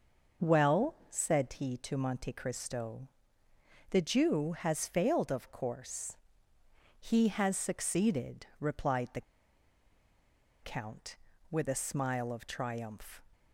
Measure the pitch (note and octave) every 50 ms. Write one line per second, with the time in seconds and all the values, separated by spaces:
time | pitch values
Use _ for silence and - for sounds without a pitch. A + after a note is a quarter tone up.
0 | _ _ _ _ _ _ _ _ F3+ D#3+ E3 D3+ D3 C#3+ D3+ F#3 B3 D#4+ - -
1 | - - - - - - E3+ C#3+ C3 - - - C#3+ C3 B2 B2 - - D3 C3+
2 | C3 C3 B2+ - - C3+ B2 - - C3 B2 - - - C#3 B2 A2+ A2+ A2+ A#2+
3 | C3 C3 _ _ _ _ _ _ _ _ - _ _ _ - - - - - F#3+
4 | D#3 - - B3 D4+ E4+ A#3 D3+ D3 D#3+ F3 - - E3 D#3 - - - - F3
5 | F3 F3 E4+ D4+ E3+ - C#3 B2 - - - - C3+ A#2+ A#2+ B2+ A#2+ - - -
6 | - - - - _ - _ _ _ _ _ _ - - - - - - _ -
7 | - - A#3 A3+ A3+ G#3+ - - G3+ G3 F#3+ - - - F3+ - - - - E3+
8 | G3+ A3+ F3+ B2+ A#2 C3 B2+ - - - - - D3 D3+ C#3+ - - D3 C3 B2+
9 | B2 B2 - C3 - _ _ _ _ _ _ _ _ _ _ _ _ _ _ _
10 | _ _ _ _ _ _ _ _ _ _ _ _ - - - C3 G#2+ G#2+ A#2 -
11 | _ - - - - - _ _ - - D#3 D#3+ C#3 C3+ C3 - - - - D3
12 | C3 C3 B2+ B2 A#2+ A#2+ A#2+ A2+ - - - - C3 A#2+ A#2 A#2 A2+ G#2+ G#2+ F#2+
13 | - - - - - - - _ _ _